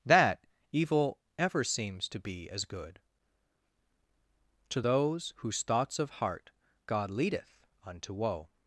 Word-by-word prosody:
That - - +8 0.3
evil 150 -2 +3 0.2
ever 180 -4 +2
seems 100 -4 -1
to 110 - -8
be 90 -4 -9
as 100 +1 -3
good - - -11 1.7
To 130 - 0
those 145 +7 +2
whose 110 -4 -2
thoughts 120 +4 +1
of 150 -2 -3
heart - - -3 0.3
God 105 -2 -1
leadeth 95 - -2 0.3
unto 90 +2 -10
woe. 95 -7 -3
115 Hz, 125 wpm, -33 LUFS, 100-145 Hz, 1.7 s, That